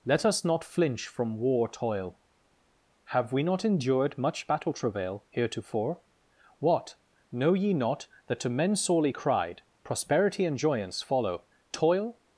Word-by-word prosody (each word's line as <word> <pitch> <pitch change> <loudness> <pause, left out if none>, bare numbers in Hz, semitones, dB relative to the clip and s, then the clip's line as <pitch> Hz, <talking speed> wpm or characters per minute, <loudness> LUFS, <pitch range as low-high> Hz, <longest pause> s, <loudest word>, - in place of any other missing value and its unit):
Let - - +3
us 210 -1 +4
not 165 -2 +1
flinch 160 -11 0
from 115 -4 -4
war 120 0 +2
toil! 105 -6 -5 0.9
have 125 0 -1
we 135 +2 +2
not 185 +4 0
Endured 135 - +2
much 145 +6 -2
battle 155 +2 0
travail 100 -7 -4
heretofore? 120 -2 -3 0.6
What, - - +1 0.3
know 135 +8 +3
ye 200 +1 +2
not 125 -10 -1 0.2
that - - -3
to 130 - -2
men 165 +12 +2
sorely 170 -7 +3
cried 130 - -1 0.2
Prosperity 195 0 +2
and 145 -7 -2
joyance 105 - 0
follow 120 -10 -1 0.3
toil? 195 +9 +1
140 Hz, 140 wpm, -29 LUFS, 120-175 Hz, 0.9 s, us